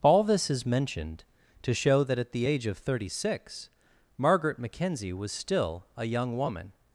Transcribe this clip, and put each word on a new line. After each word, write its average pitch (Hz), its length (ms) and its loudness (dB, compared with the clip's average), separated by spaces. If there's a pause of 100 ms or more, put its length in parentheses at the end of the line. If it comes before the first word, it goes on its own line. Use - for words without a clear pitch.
All 175 200 8
this 208 260 2
is 123 160 -2
mentioned 120 580 -2 (380)
to 120 140 0
show 139 320 4
that 127 140 0
at 120 120 -6
the 120 140 -2
age 131 240 0
of 98 100 -2
thirty 113 300 -2
six - 600 -6 (500)
Margaret 156 420 2
Mackenzie 117 540 -4
was 101 180 -6
still 90 540 -4 (100)
a 117 80 -8
young 120 320 -2
woman. 98 380 -6 (200)